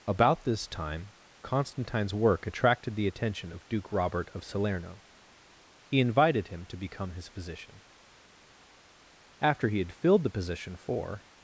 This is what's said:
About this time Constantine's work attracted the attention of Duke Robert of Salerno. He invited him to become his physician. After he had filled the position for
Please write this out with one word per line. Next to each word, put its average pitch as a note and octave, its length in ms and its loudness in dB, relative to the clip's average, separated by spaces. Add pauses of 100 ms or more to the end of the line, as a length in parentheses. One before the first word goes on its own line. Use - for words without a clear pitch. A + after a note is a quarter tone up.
About A#2 380 4
this A2+ 220 -2
time E2 440 -6 (320)
Constantine's A#2+ 680 -2
work G#2 340 4
attracted A#2+ 480 2
the G#2 120 0
attention G2 440 -4
of F2 180 -14
Duke G#2+ 240 -4
Robert F2+ 420 0
of F#2 100 -10
Salerno. G2 580 -4 (840)
He C3+ 160 2
invited B2 480 4
him F2+ 180 -12
to - 100 -12
become F#2 360 -8
his F2 160 -12
physician. - 540 -14 (1600)
After C#3+ 280 2
he G2+ 100 2
had F2 120 -2
filled F3+ 320 4
the G#2+ 60 0
position F2+ 460 -6
for G2+ 500 -6 (180)